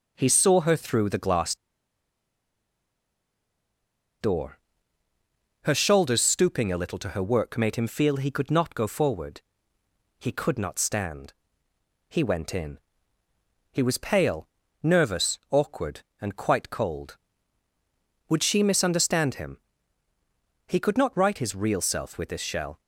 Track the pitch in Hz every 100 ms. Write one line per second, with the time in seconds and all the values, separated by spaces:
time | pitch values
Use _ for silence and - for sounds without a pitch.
0 | _ - 131 - 196 185 160 165 - 120
1 | 104 104 95 87 82 - _ _ _ _
2 | _ _ _ _ _ _ _ _ _ _
3 | _ _ _ _ _ _ _ _ _ _
4 | _ _ 113 85 67 - _ _ _ _
5 | _ _ _ _ _ _ - 139 - 202
6 | 151 113 - - 180 - 104 90 90 95
7 | 92 101 95 120 - - 110 113 117 -
8 | 147 139 139 - 135 156 160 - 107 -
9 | 147 95 73 - _ _ _ _ _ _
10 | _ _ 127 - - 123 92 - - 107
11 | 90 71 69 _ _ _ _ _ _ _
12 | _ 180 120 87 80 95 78 71 _ _
13 | _ _ _ _ _ _ _ - 127 -
14 | - 208 143 80 - _ _ _ 151 180
15 | 135 85 - - _ 139 147 - 78 71
16 | _ _ 101 - - 131 - - 101 73
17 | 71 - _ _ _ _ _ _ _ _
18 | _ _ _ 160 - 208 208 185 180 170
19 | - 165 147 - 73 69 _ _ _ _
20 | _ _ _ _ _ _ _ 180 - 202
21 | 269 - 196 202 107 95 107 98 - 80
22 | 67 - 87 82 - 82 73 73